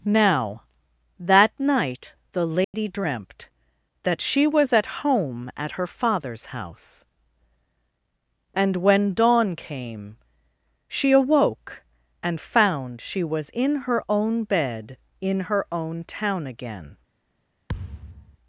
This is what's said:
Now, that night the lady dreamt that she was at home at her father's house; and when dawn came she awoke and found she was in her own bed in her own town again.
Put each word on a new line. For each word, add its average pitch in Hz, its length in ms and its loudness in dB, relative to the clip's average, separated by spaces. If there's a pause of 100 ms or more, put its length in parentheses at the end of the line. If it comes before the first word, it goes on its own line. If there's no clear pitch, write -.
Now, 170 600 2 (560)
that 190 400 6
night 233 540 -2 (180)
the 175 160 0
lady 190 400 -2
dreamt 156 640 -6 (520)
that 175 180 0
she - 280 2
was 294 260 2
at - 300 0
home 135 520 0
at 151 180 -6
her 180 120 -4
father's 170 600 -4
house; - 600 -12 (1500)
and 196 260 0
when 196 360 4
dawn 226 420 4
came 113 600 -10 (680)
she - 240 2
awoke 269 720 2 (400)
and 170 180 -4
found 139 580 0
she - 240 -4
was 156 280 -4
in 277 340 -2
her 240 240 0
own 220 340 0
bed 127 540 -2 (240)
in 190 200 -2
her 202 300 -2
own 165 320 -6
town 190 440 -4
again. 113 500 -10 (1500)